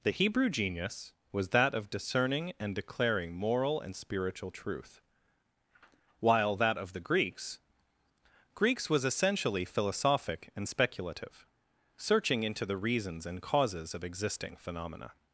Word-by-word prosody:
The - - +4
Hebrew 215 +7 +3
genius 100 - -3 0.2
was 100 -2 -2
that 125 +5 +6
of 105 -2 -5
discerning 130 - 0
and 105 -1 -4
declaring 95 -6 -1
moral 125 +10 +1
and 95 - -10
spiritual 95 -1 -4
truth; - - -9 1.2
while 110 -3 +5
that 110 +2 +4
of 95 -1 -8
the 90 - -6
Greeks 85 - 0 1.0
Greeks 235 +1 +2
was 150 -4 +3
essentially 135 - +2
philosophic 120 +10 0
and - - -5
speculative, - - -2 0.5
searching 195 - +3
into 110 -1 -2
the 100 -1 -2
reasons 95 -6 -2
and 90 +1 -8
causes 95 - +1
of 90 - -8
existing 95 +4 -4
phenomena. 85 -2 -9
105 Hz, 130 wpm, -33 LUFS, 95-135 Hz, 1.2 s, that